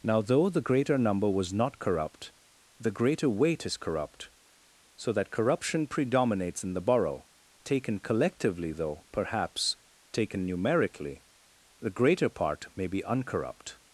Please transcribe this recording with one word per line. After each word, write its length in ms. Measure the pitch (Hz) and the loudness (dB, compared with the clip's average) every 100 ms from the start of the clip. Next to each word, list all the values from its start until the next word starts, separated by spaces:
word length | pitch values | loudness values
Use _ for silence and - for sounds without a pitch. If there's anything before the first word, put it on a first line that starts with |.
Now 180 | 113 110 | 4 2
though 280 | 104 131 190 | 4 4 4
the 120 | 170 | 0
greater 360 | 127 131 143 139 | 2 2 4 2
number 320 | 113 98 104 | 4 4 2
was 240 | 95 90 | 2 0
not 260 | 98 127 - | 0 0 0
corrupt, 520 | 104 85 78 - - _ _ _ _ _ | 0 0 -2 -8 -20 _ _ _ _ _
the 120 | 117 | -4
greater 380 | 98 120 156 147 | 0 0 2 0
weight 360 | 101 156 160 | 2 2 0
is 120 | - - | -6 -6
corrupt, 520 | - 80 76 - - _ _ _ _ _ _ | -4 -4 -4 -10 -20 _ _ _ _ _ _
so 160 | - - | -6 -2
that 180 | 104 95 | 0 0
corruption 560 | - 113 165 - 165 | 0 2 2 0 -2
predominates 800 | 151 - 131 127 123 101 90 - | -2 -2 2 2 2 0 -2 -4
in 100 | 95 | -4
the 80 | 92 | -2
borough, 460 | 95 123 82 65 - _ _ _ | 4 4 2 -2 -12 _ _ _
taken 360 | - 135 127 101 | -4 -2 -2 -6
collectively, 720 | - 113 170 - 113 87 82 | 0 2 2 0 -2 -2 -6
though, 340 | 78 78 76 - | -4 -4 -6 -8
perhaps, 640 | - 95 110 85 - - - _ _ _ | -6 -4 -2 -4 -2 -4 -4 _ _ _
taken 340 | - 107 101 92 | -4 -2 -2 -4
numerically, 760 | 87 107 165 104 - 73 67 _ _ _ _ _ _ | -2 0 2 0 -2 -10 -10 _ _ _ _ _ _
the 100 | 113 | -8
greater 380 | 98 127 180 127 | 2 2 4 0
part 380 | - 80 73 - - | 0 -4 -4 -8 -6
may 100 | 92 | -4
be 180 | 95 | -4
uncorrupt. 760 | - 127 127 92 65 - - - _ | -2 -2 -2 -4 -6 -12 -18 -20 _